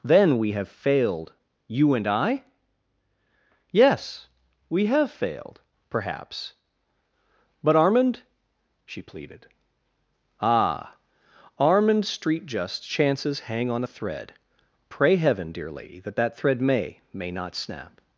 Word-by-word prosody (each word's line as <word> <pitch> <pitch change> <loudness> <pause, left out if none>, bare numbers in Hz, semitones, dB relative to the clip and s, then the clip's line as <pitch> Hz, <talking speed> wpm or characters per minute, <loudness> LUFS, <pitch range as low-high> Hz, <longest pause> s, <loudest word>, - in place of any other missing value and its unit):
"Then 165 - +6
we 105 -2 -1
have 100 -3 -5
failed, 125 - 0 0.3
you 140 +5 +3
and 110 -5 -1
I?..." 245 - 0 1.3
"Yes! - - +3 0.4
we 185 +5 +1
have 285 +5 +3
failed, - - -8 0.3
perhaps..." - - -6 1.1
"But 155 +1 +4
Armand?" 230 +10 +4 0.6
she - - -11
pleaded. - - -17 0.9
"Ah! - - +1 0.6
Armand 205 +8 +4
Street 165 -4 -2
Just's 105 - -5
chances 140 -2 -1
hang 120 +2 -2
on 120 +1 -2
a 125 0 -5
thread... - - -9 0.6
pray 185 - +4
heaven, 100 - +1
dear - - -9
lady, 90 - -15
that 100 +1 -11
that 115 0 0
thread 135 -4 +1
may 130 -3 0
may 90 -2 -7
not 90 -1 -8
snap." - - -9
140 Hz, 120 wpm, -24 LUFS, -, 1.3 s, Then